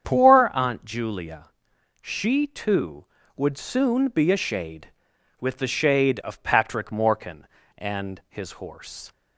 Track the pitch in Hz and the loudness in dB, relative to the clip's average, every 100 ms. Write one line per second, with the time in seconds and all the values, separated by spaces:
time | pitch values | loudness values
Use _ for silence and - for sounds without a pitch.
0 | - 254 254 262 247 131 127 113 107 113 | 0 6 8 8 6 0 -2 -4 -8 -6
1 | 113 101 82 78 - _ _ _ _ _ | -4 -6 -8 -14 -18 _ _ _ _ _
2 | - - 208 277 294 - 220 185 82 73 | -12 -4 -2 0 -2 -4 0 0 0 -10
3 | _ _ _ - 143 143 - 254 269 247 | _ _ _ -2 -2 -2 -4 0 2 2
4 | 269 165 156 196 - 98 82 80 - _ | 0 2 2 0 -2 -6 -6 -12 -20 _
5 | _ _ _ _ 123 - 127 - 151 139 | _ _ _ _ -6 -4 -6 0 2 4
6 | 135 123 101 - - 120 110 113 - 107 | 2 0 -8 -12 0 2 2 -6 -6 0
7 | 110 107 - 78 - _ _ _ 101 101 | 0 0 -4 -16 -20 _ _ _ -8 -6
8 | 98 95 _ - 92 - 87 - - - | -8 -12 _ -12 -12 -12 -14 -14 -18 -18
9 | - _ _ | -20 _ _